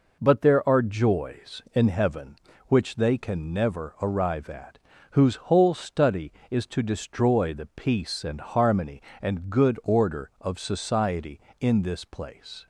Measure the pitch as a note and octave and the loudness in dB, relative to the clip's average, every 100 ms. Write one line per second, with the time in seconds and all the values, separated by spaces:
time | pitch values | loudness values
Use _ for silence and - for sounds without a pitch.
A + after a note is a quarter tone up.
0 | _ _ A#2 C#3+ D3 C#3 - C3 A2+ G#2+ | _ _ 2 4 4 4 4 2 2 0
1 | A#2 F2+ C2+ C2+ - - _ B2+ A#2 F2+ | 2 2 -2 -14 -20 -20 _ 2 2 2
2 | G2 D2+ D2+ - _ _ _ C3 A#2+ - | -2 -2 -16 -20 _ _ _ 2 2 -2
3 | A2+ B2 - F2+ D#2 F2 A2+ E2+ D#2 - | 0 0 -4 -6 -4 -2 -2 -2 -12 -6
4 | G2+ G2 F2+ D#2+ - C#2 - _ _ - | -4 -2 -2 -4 -8 -16 -16 _ _ -20
5 | _ C#3 C3+ - - F3 F3+ D#3+ - - | _ 4 4 2 2 4 4 0 -8 0
6 | C#3 F#2 D2+ _ _ B2 - - A2 G#2 | 0 0 -10 _ _ -4 -2 -4 -4 -4
7 | - - A#2+ A#2+ E2+ D2+ D#2 - C3+ A2+ | -6 0 2 2 0 -6 -12 -6 -2 -2
8 | E2 - - D2 - A#2+ A#2 G2+ D2+ C#2+ | -4 -8 -8 -10 -4 2 4 2 0 -10
9 | - - G2 F#2 F#2 G#2+ C3+ A#2 - A2+ | -20 -8 -4 -4 -2 2 2 2 0 2
10 | G#2 D#2 C#2 _ F#2+ F#2 - G2 - A2+ | 2 -2 -12 _ -8 -8 -6 -8 -2 -2
11 | G#2 F2 D2+ C#2+ _ _ B2 A2+ F2+ F2 | 0 -2 -8 -16 _ _ 0 2 0 -6
12 | - - C#2 - - - | -10 -14 -14 -16 -20 -20